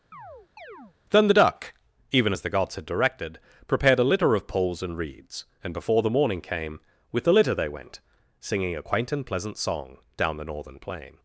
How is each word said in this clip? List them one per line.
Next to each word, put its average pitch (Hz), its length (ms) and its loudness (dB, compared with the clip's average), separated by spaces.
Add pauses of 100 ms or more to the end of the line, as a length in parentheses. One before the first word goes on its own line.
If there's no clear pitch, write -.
(1080)
Then 214 160 6
the 202 80 4
Duck, - 400 4 (360)
even 110 220 4
as 92 120 -2
the 87 80 -6
gods 95 260 0
had 87 100 -10
directed, 87 540 -2 (280)
prepared 131 320 4
a 123 40 4
litter 151 300 4
of 98 140 0
poles 90 340 0
and 85 160 -6
reeds, 67 480 -10 (180)
and 90 100 -6
before 110 280 2
the 107 80 0
morning 113 320 0
came, 78 380 -6 (320)
with - 140 -2
the 170 80 6
litter 196 200 4
they 85 160 -2
went, 73 300 -14 (400)
singing 92 360 -2
a 73 80 -8
quaint 113 300 -2
and 143 140 -4
pleasant 98 320 -4
song, 67 400 -6 (200)
down 80 200 -2
the 76 80 -8
northern 73 340 -10
plain. 71 460 -12